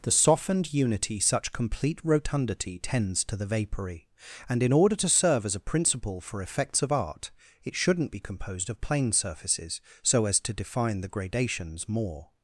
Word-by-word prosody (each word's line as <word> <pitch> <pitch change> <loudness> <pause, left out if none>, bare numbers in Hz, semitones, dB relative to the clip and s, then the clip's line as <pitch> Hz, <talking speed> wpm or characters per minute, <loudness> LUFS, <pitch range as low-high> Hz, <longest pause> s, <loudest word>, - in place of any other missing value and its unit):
The - - -3
softened 165 +1 +5
unity 110 -6 0
such - - +3
complete 135 +6 -3
rotundity 125 - -1
tends 95 -2 0
to 110 - -7
the 105 - -5
vapoury, 100 -5 -6 0.4
and 125 0 +1
in 125 +1 +3
order 200 +9 +6
to 190 -3 0
serve 150 - +6
as 105 -2 0
a 100 - -7
principle 125 - 0
for 100 +2 -9
effects 90 - -1
of - - -1
art, - - -3 0.3
it - - -8
shouldn't 175 -6 +1
be 100 - -11
composed 95 -1 -7
of 115 - -9
plane 140 -6 -1
surfaces, 85 -3 0 0.2
so 110 - +5
as 100 -3 +4
to 115 - -5
define 105 -1 -3
the 95 - -9
gradations 95 -5 -4
more. 105 -9 -5
110 Hz, 175 wpm, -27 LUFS, 95-140 Hz, 0.4 s, order